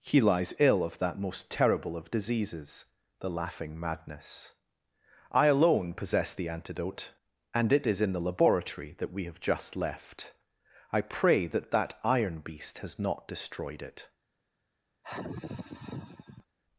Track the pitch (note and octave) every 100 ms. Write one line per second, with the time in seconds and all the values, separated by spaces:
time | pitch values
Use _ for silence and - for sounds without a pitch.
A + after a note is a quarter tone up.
0 | - D3 G#2+ F2+ F2+ - C#3+ G2+ E2+ -
1 | F#2 E2+ G2 - - - B2+ F#2 E2 E2
2 | - A2+ G2+ A#2 G2+ E2 C#2+ - - _
3 | _ _ F#2 F2 E2 - D#2+ D#2+ E2 D#2+
4 | - D2+ - - - _ _ _ _ _
5 | _ _ _ - D3+ C#3 E3+ B2 F2 F2
6 | G2 G2+ E2+ - E2+ E2 - F2 F2 -
7 | - _ _ _ _ A#2 A2+ C#3+ B2+ G2
8 | G#2 F2+ F2 F#2 A#2+ F#2+ - - D2 -
9 | F2+ F#2 E2+ E2 - F2+ - F#2+ E2+ D2+
10 | - - - _ _ _ _ - _ G#2+
11 | - - F#3 B2+ E2+ - - A2 F#2+ -
12 | A2 B2+ G2+ D#2+ D#2 D#2 - - F#2 -
13 | G2+ - - F2 - - D2 D2+ C#2+ -
14 | - _ _ _ _ _ _ _ _ _
15 | - - - - - - - - - -
16 | - - - - _ _ _